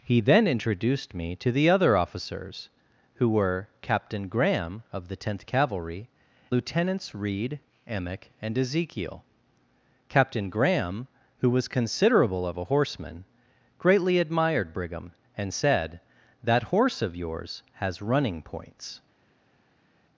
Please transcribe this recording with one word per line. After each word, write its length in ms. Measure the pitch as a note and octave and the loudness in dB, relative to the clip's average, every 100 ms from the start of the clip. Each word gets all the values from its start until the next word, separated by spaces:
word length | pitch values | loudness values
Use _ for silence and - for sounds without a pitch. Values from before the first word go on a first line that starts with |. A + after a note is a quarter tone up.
He 180 | - A#2+ | 2 2
then 260 | G#2+ F#3+ G#3+ | 6 6 6
introduced 640 | A#2+ A2+ F#2 A2+ C3+ - | 2 0 0 0 0 -4
me 220 | F2 E2 F2+ | -6 -6 -2
to 140 | B2+ | 0
the 180 | B2 D#3 | 4 4
other 260 | F#3+ E3 | 6 6
officers, 720 | G2 F2 F#2+ - F2+ F#2 - - _ _ _ _ _ | 4 2 -4 -8 -10 -10 -14 -18 _ _ _ _ _
who 120 | A#2+ | 2
were 400 | A2 F#2+ F#2 G#2 _ | 4 2 0 -6 _
Captain 460 | - A#2 - G#2+ F#2+ | -2 -2 0 -8 -4
Graham, 540 | A2 E3 D3 E2+ G#2 - | 0 0 0 -4 -8 -10
of 160 | G2+ F2 | -12 -8
the 80 | G2 | -6
Tenth 300 | - G2+ - | -6 -6 -2
Cavalry, 640 | B2+ C#3+ G2 E2 E2+ A#2 _ _ _ _ | 0 0 -2 -6 -10 -12 _ _ _ _
Lieutenants 640 | B2 - E3 F3+ F#3+ - | -2 0 -2 -2 -4 -8
Reed, 460 | G#2+ G2+ G2 B2 C#3+ _ _ - | -6 -2 -2 -4 -6 _ _ -8
Emmick 440 | G#2 F2+ F#2+ - _ | -6 -4 -8 -12 _
and 160 | A2 A2+ | -4 -2
Ezekiel. 680 | B2+ D#3 E3+ - E2+ E2+ _ _ _ _ _ _ _ _ _ | 0 -2 -4 -6 -6 -8 _ _ _ _ _ _ _ _ _
Captain 400 | C#3 C3 A#2 G2 | 2 2 -2 -4
Graham, 580 | G#2 D3 E3+ F2 G2+ C3 _ _ _ | 0 2 2 -2 -6 -10 _ _ _
who 120 | B2+ | 2
was 160 | B2 - | 2 0
considerable 800 | B2+ A2+ - G#3+ A#3 A2+ F2+ F2+ | -2 -2 2 4 6 4 2 -2
of 100 | E2+ | -4
a 80 | |
horseman, 600 | F2+ C#3+ C#3+ - D2+ E2+ - _ _ _ _ _ | 0 0 0 -4 -12 -12 -18 _ _ _ _ _
greatly 400 | F3 G3 F#3 F3+ | 4 4 4 2
admired 540 | D#3+ E3 D#3+ D3 E2+ | 2 0 0 0 -2
Brigham, 380 | E2 F2 E2+ F2 _ _ - | -6 -6 -8 -12 _ _ -8
and 160 | G2 | -6
said: 460 | - D3 A2+ E2 E2 _ _ _ _ | 0 2 2 0 -10 _ _ _ _
"That 300 | A#2 A#2 A2 | 2 2 2
horse 300 | F#3+ B3+ - | 2 2 0
of 160 | G2+ F2 | -4 -4
yours 460 | E2+ E2 E2+ - _ - | -6 -6 -10 -14 _ -6
has 220 | G2 F2 | -6 -4
running 420 | G#2 C3+ B2+ E2 | -2 0 0 -4
points." 580 | - - - _ - - _ _ _ _ _ _ _ _ _ _ _ | -8 -12 -12 _ -16 -16 _ _ _ _ _ _ _ _ _ _ _